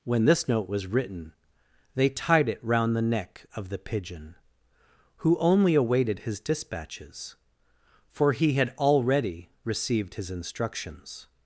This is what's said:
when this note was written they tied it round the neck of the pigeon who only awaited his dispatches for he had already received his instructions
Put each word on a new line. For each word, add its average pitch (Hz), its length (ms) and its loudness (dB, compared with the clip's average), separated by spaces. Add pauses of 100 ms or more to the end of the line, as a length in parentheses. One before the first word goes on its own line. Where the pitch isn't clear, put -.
when 120 220 2
this 156 220 4
note 113 200 0
was 98 200 -4
written 95 460 -4 (600)
they 131 160 2
tied 147 400 2
it 104 140 -8
round 113 320 2
the 113 80 0
neck 113 420 -4 (100)
of 98 140 -8
the 95 80 -6
pigeon 87 580 -8 (840)
who 165 200 2
only 180 380 4
awaited 123 440 2
his 107 200 -6
dispatches - 960 -8 (760)
for 143 220 2
he 131 220 2
had 127 260 0
already 131 720 2 (120)
received 110 520 -2
his 92 160 -8
instructions - 960 -10 (180)